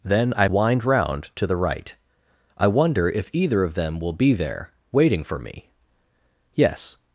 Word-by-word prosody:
Then 115 +5 +1
I 100 -1 +4
wind 110 +5 +2
round 85 - 0
to 100 - -1
the 95 0 -1
right. 90 0 -4 0.6
I 100 - +3
wonder 135 - +3
if 105 +1 -4
either 165 - +1
of 85 -3 -3
them 80 -1 -4
will 85 0 -4
be 135 +11 +4
there, - - -5 0.2
waiting 140 - +3
for - - -7
me?" - - -15 0.9
Yes. - - +1
100 Hz, 170 wpm, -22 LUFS, 85-130 Hz, 0.9 s, I